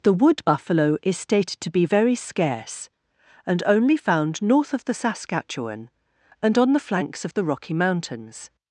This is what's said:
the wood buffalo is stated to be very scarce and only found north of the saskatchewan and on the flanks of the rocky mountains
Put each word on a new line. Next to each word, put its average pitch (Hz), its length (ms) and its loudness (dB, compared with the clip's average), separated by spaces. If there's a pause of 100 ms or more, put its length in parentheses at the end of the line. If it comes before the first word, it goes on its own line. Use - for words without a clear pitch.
the 202 100 6
wood 277 320 4
buffalo 151 560 2
is 185 160 -2
stated - 420 -2
to 175 100 -8
be 175 160 2
very 214 320 2
scarce - 760 -6 (560)
and 175 200 -2
only 240 320 4
found 160 440 -2
north 262 320 2
of 262 120 -6
the 247 80 -4
saskatchewan 120 960 -6 (520)
and 220 160 2
on 254 160 4
the 285 60 2
flanks - 460 -4
of 170 80 -8
the 208 100 -2
rocky 151 300 -4
mountains 160 760 -4 (200)